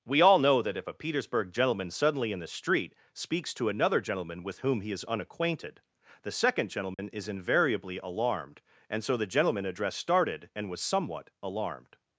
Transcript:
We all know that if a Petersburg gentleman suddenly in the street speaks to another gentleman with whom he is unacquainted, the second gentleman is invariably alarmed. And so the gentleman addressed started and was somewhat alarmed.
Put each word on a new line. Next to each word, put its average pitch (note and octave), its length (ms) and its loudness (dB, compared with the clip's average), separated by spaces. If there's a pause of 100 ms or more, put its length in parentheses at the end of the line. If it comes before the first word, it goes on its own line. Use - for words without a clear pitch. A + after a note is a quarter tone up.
We C#3 160 2
all F#3 200 10
know C3+ 240 6
that G2+ 140 -2
if F2 120 -6
a E2+ 60 -8
Petersburg A#2+ 580 -2
gentleman G#2+ 380 2
suddenly C#3 420 2
in F#2 80 -4
the E2 80 -8
street - 480 -2 (180)
speaks - 420 -4
to A#2 120 0
another C3+ 320 2
gentleman F2+ 440 -4
with F#2+ 160 -6
whom C3 200 0
he G#2 140 -6
is F2+ 100 -6
unacquainted, A2+ 800 -4 (400)
the G#2 100 -6
second A#3 380 0
gentleman G2 400 -6
is G#2+ 180 -6
invariably G2+ 720 0
alarmed. F2+ 640 -4 (280)
And A2 140 -4
so B2+ 140 0
the A2 80 0
gentleman B2 400 2
addressed F#2+ 340 -4
started D3+ 560 0
and G#2 140 -4
was F2+ 100 -6
somewhat F#2 500 -2 (140)
alarmed. F#2+ 540 -6 (200)